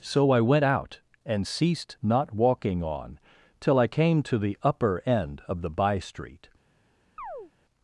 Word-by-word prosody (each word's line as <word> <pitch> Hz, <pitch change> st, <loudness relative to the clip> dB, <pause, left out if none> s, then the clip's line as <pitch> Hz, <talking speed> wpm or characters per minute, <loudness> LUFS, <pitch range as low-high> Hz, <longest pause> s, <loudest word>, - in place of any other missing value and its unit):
So 140 Hz, -1 st, +2 dB
I 120 Hz, -3 st, +5 dB
went 140 Hz, +5 st, +4 dB
out 135 Hz, 0 st, 0 dB, 0.2 s
and 100 Hz, -4 st, -2 dB
ceased 160 Hz, -, -2 dB
not 115 Hz, +4 st, +1 dB
walking 110 Hz, -5 st, +1 dB
on 80 Hz, -1 st, -8 dB, 0.4 s
till 135 Hz, -3 st, +3 dB
I 120 Hz, -, +5 dB
came 155 Hz, +3 st, +2 dB
to 125 Hz, -, -2 dB
the 100 Hz, -2 st, -3 dB
upper 120 Hz, -11 st, 0 dB
end 90 Hz, -, -1 dB
of 90 Hz, -3 st, -6 dB
the 90 Hz, -, -5 dB
by 100 Hz, +4 st, 0 dB
street. 90 Hz, -, -14 dB
120 Hz, 155 wpm, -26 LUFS, 100-140 Hz, 0.4 s, I